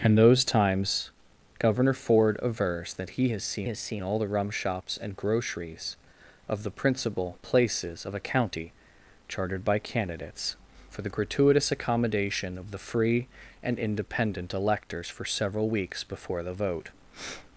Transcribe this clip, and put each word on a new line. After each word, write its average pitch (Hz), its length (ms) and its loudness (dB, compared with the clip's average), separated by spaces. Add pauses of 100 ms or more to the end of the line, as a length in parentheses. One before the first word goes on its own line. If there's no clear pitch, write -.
In 107 120 8
those 117 280 8
times, 98 680 2 (520)
Governor 123 320 4
Ford 110 500 4
avers 92 540 -2
that 92 200 -8
he 127 120 2
has 107 140 -4
seen - 260 -4
has 107 140 -4
seen 107 240 -6
all 98 160 0
the 107 100 0
rum 101 220 0
shops - 500 -4
and 104 160 -6
groceries 101 800 -4 (540)
of 104 140 -4
the 104 80 -4
principal 95 640 -2 (120)
places 92 600 2
of 98 80 -6
a 98 60 -4
county 92 500 -2 (560)
chartered 95 380 -4
by 104 140 4
candidates, 85 760 -6 (360)
for 98 120 -10
the 98 60 -4
gratuitous 139 600 4
accommodation 104 880 0
of 98 140 -12
the 95 80 -10
free 117 480 0 (340)
and 123 160 -2
independent 104 760 -2
electors 98 540 -2
for - 180 -10
several 107 440 -2
weeks 101 320 -2
before 92 400 -6
the 90 120 -6
vote. 92 360 -4 (680)